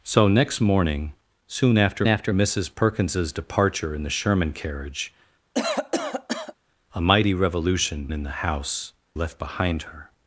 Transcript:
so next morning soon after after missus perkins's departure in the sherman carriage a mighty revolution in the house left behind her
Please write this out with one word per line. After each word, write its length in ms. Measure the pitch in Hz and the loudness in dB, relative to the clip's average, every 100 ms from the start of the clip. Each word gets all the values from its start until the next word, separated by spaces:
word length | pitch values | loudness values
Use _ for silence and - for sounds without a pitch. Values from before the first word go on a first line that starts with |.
so 240 | - - 104 | 2 4 6
next 320 | 104 143 - | 6 2 0
morning 540 | 107 98 82 73 76 - _ _ | 2 4 2 0 -6 -12 _ _
soon 320 | _ - 127 110 | _ 0 4 6
after 300 | 101 - 110 | 4 2 0
after 280 | 104 - | 2 0
missus 340 | 95 104 - 90 | 0 2 0 -6
perkins's 640 | - 110 110 90 92 82 | 0 0 2 -2 0 -2
departure 640 | - - - 101 - 80 | -6 -4 2 2 2 -6
in 80 | 76 | -6
the 60 | 73 | -6
sherman 420 | - 104 98 80 | -2 2 2 2
carriage 640 | 73 80 71 71 71 - _ _ _ _ 254 679 285 - - 302 277 - 403 - - _ _ _ | -4 -8 -8 -10 -10 -12 _ _ _ _ -4 -2 -4 -4 -6 -4 -8 -8 -10 -10 -16 _ _ _
a 60 | - | -2
mighty 340 | 87 101 107 | 4 4 4
revolution 720 | 92 92 87 82 90 - 76 69 | 2 0 0 0 0 -2 -6 -6
in 120 | 78 | -6
the 200 | 71 - | -6 -4
house 480 | 87 76 73 - - _ _ | -4 -4 -6 -10 -10 _ _
left 240 | 78 80 - | -6 -6 -6
behind 460 | 73 - 90 82 | -12 -2 0 0
her 260 | - - - _ | -6 -18 -20 _